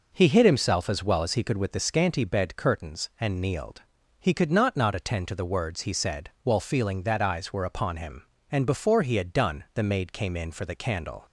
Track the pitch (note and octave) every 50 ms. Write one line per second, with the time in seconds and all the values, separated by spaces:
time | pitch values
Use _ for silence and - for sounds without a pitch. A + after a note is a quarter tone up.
0 | _ _ _ - F#3+ C#3+ C#3 A3+ B3 G#3 D3 A#2 - - F#2+ F2 - - G#2 F2
1 | F#2+ G2 F#2+ D#2+ E2 - - A#2+ G#2 - A#2 F#2+ G2 F#2+ - - - - - D#3+
2 | F3 F3+ - D3+ A#2+ F#2 - G#2 F#2 E2+ - - - C#3 A2 - - D#2 D2+ -
3 | - - _ _ A#2+ G#2 F#2+ F2+ F2+ F#2+ F2+ D#2 B1 G#1+ - - _ _ _ _
4 | _ _ _ _ - F#3+ D#3+ - F3+ D3 D#3+ G3+ A#3+ C4 - D3 A#2+ G#2 G2 F#2+
5 | - - A#2 G2 F2+ - G2+ F2 F2+ F2 F#2+ F#2 E2 D#2+ E2 - - G#2 F2+ -
6 | - F2 D2+ D2 - - _ _ _ B2 A2+ G2+ - - D3+ C3+ A2+ G2+ F#2+ F#2+
7 | F2+ A2+ A2 G#2 G#2 F#2+ F2+ E2+ E2 - - G2 F2+ F2+ - - A#2+ F2+ E2+ E2
8 | E2 D#2 B1+ C2 - _ _ _ _ _ D3 C#3 C3 A#2 C3+ - - G#3+ A3 A3+
9 | E3 B2 A#2+ G2+ F2+ F2 - C#3+ A#2+ F2 D2+ C#2+ - _ _ B2 G#2+ G2+ G2+ F#2+
10 | F#2 F2+ - - G#2 F#2 F2 E2+ E2 E2 - - G2+ E2 F2 _ - C3 G#2+ F2
11 | D#2+ D#2 A1 G1+ - _